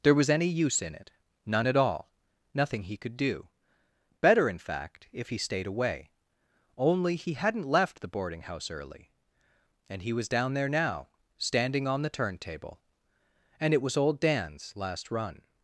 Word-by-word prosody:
There 145 0 +9
was 145 0 +4
any 160 +3 +4
use 165 -6 +2
in 80 -2 -7
it, - - -19 0.3
none 110 +3 +2
at 130 +1 +3
all, 135 -2 +3 0.4
nothing 140 -7 0
he 105 +4 -8
could 120 +3 -10
do; 140 -1 -2 0.7
better, - - +8
in - - -4
fact, - - -9
if - - -8
he - - -5
stayed 95 0 -3
away 120 +5 -3 0.7
only 175 +5 +3
he 170 0 -5
hadn't 215 - 0
left 170 +5 +3
the - - -9
boarding 90 -4 -6
house - - -8
early - - -13 0.8
and 95 -1 -9
he 115 +3 -3
was 115 -3 -3
down 125 +2 +1
there 140 0 0
now, 160 +2 0 0.3
standing 130 +3 +1
on 135 +2 0
the 155 - 0
turntable 90 - -6 0.8
and 155 0 +3
it - - +5
was 135 +1 -1
old 145 0 +3
Dan's 100 - 0
last 95 +1 -7
run. 110 -3 -5
130 Hz, 175 wpm, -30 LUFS, 105-150 Hz, 0.8 s, There